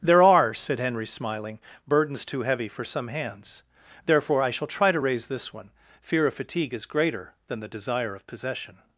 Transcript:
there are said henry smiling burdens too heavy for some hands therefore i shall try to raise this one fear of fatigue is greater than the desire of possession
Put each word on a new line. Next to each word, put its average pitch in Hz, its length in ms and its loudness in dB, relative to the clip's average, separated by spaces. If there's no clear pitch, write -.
there 175 200 8
are 165 300 8
said - 260 -2
henry 120 260 -4
smiling 110 540 -8
burdens 147 380 2
too 135 160 -6
heavy 120 260 -2
for 117 160 -10
some 123 240 -8
hands 113 560 -10
therefore 147 360 2
i 127 100 0
shall 143 160 -6
try 196 240 2
to 165 80 0
raise 131 300 -2
this - 260 -8
one 107 180 -18
fear 160 260 0
of 123 60 0
fatigue 135 400 -4
is 113 120 -8
greater 143 480 -2
than 120 120 -6
the 107 80 -10
desire 113 480 -4
of 95 120 -18
possession 120 520 -10